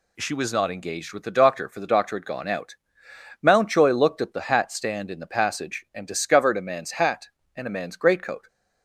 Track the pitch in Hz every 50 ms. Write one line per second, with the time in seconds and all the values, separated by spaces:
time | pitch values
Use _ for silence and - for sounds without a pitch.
0 | _ _ _ - - - 147 135 131 113 117 110 98 90 90 92 87 87 82 82
1 | 82 - - - - - 95 127 131 135 - - - - - 104 98 92 117 104
2 | 101 - 107 98 87 - 78 64 73 98 101 78 - - - _ _ _ _ _
3 | _ - - - - - - _ - 156 190 220 220 - - 170 156 135 127 120
4 | 143 156 160 - - - _ 92 - - 135 120 - - - - - 110 107 104
5 | 98 92 92 82 80 - - 117 107 104 - - 82 80 - - _ _ _ 101
6 | 98 90 98 - - - 156 143 131 131 113 101 92 92 90 85 82 - - -
7 | 175 151 120 - - _ _ _ _ _ _ 127 127 117 101 95 90 87 - _
8 | - 170 185 180 - - - - _ _ _ _ _ _ _ _